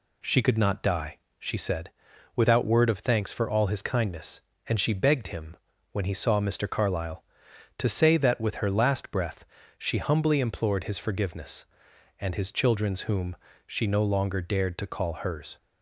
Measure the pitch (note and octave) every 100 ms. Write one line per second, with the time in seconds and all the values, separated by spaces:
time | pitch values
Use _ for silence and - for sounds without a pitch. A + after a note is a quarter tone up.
0 | _ _ - C3 A#2+ A2 G2+ F#2+ G2+ E2+
1 | D2+ - _ _ - G2 - E2 F2 _
2 | _ - - - A#2 A#2+ G#2+ A#2 A#2 G#2
3 | - A2+ G2 - A2+ G#2+ G2+ - - B2
4 | A2 E2 - - _ _ - A2+ - G2
5 | C3+ D3 - E2+ D#2+ D#2+ _ _ _ G#2+
6 | F#2+ G2 - G#2 G2+ - G2 - G2+ F2
7 | E2 E2 _ _ - - - - A#2 -
8 | D#3 D#3+ C3+ - A2 - G2+ G2 B2+ C3+
9 | - G2 E2 - - - - _ - G#2+
10 | - D#3 D#3 D3 A#2+ - G#2+ G2 G2 G#2
11 | - G2 F#2+ E2 D2+ - - _ _ -
12 | _ _ G2 F2+ G2 - B2+ G#2 G#2 F#2+
13 | - G2+ F2+ F2+ _ _ _ - G#2 G2+
14 | G#2 G2+ G2 F#2+ F2 G2 F#2+ F2 G2 -
15 | F2 E2+ G2 D#2+ - - _ _